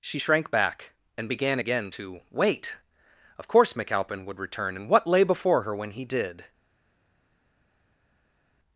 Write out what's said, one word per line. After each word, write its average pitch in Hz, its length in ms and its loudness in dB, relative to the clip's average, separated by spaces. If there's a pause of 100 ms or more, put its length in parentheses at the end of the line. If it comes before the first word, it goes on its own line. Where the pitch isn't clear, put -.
She - 140 -8
shrank 156 340 0
back - 440 0 (240)
and 113 120 -6
began 131 300 -2
again 113 340 -2
to 92 300 -12 (120)
wait! 165 460 -2 (600)
Of - 80 -16
course - 280 6
McAlpin 98 500 -2
would 95 160 -10
return 95 340 -6
and 101 140 -10
what 202 180 4
lay 185 160 4
before 175 400 2
her 104 140 -6
when 104 160 -8
he 123 120 -10
did? 104 420 -4 (2250)